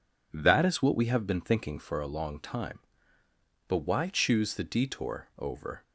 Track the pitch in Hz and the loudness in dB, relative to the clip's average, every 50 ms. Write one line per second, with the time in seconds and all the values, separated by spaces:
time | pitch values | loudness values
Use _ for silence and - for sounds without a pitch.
0 | _ _ _ _ _ _ - 78 73 87 90 117 170 185 - - - 139 - - | _ _ _ _ _ _ -10 4 6 6 8 8 6 2 2 4 2 2 4 4
1 | 120 113 123 120 107 92 95 90 - - 117 107 - - 76 71 - - 73 76 | 2 2 0 0 0 0 -2 -2 2 2 0 0 0 -6 -8 -8 -6 -4 -4 -4
2 | 73 71 71 78 80 76 73 73 - - - 120 101 - - - _ _ _ _ | -4 -4 -4 -4 -4 -4 -6 -8 -10 -8 -6 -6 -6 -6 -10 -14 _ _ _ _
3 | _ _ _ _ _ _ _ _ _ _ _ _ _ _ 92 85 71 82 95 123 | _ _ _ _ _ _ _ _ _ _ _ _ _ _ -2 -2 0 0 -2 -2
4 | 160 190 - - - - 120 110 107 101 - - 90 - - 117 131 135 - - | -2 -2 -2 -2 2 2 4 2 2 0 -2 -6 -6 -2 -2 -2 -2 -2 -4 -8
5 | 65 60 55 - - _ _ - - 71 62 - - - - - _ _ | -6 -6 -6 -8 -10 _ _ -8 -6 -6 -6 -6 -8 -10 -10 -10 _ _